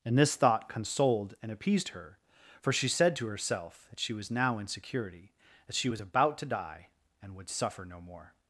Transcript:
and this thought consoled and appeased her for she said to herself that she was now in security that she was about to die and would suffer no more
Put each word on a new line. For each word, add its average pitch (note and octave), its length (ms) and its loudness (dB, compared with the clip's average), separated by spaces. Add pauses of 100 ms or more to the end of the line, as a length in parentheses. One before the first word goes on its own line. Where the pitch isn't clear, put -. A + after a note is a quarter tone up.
and A#2+ 140 4
this C#3+ 180 8
thought A2+ 340 4
consoled A2 720 0
and A2 80 -8
appeased F#3 380 0
her F2 280 -16 (440)
for C3+ 120 2
she B2+ 160 0
said E3+ 280 4
to A#2+ 100 -4
herself G2+ 640 -6
that - 100 -16
she - 120 -4
was G#2+ 180 -8
now A#2+ 280 2
in G2+ 100 -8
security G2+ 640 -8 (340)
that - 100 -8
she - 120 -2
was A2+ 140 -4
about C3 400 2
to D3+ 60 -8
die F2+ 420 -6 (340)
and G2 140 -14
would F#2 140 -14
suffer G2+ 360 -4
no F2 160 -14
more F2 340 -18 (140)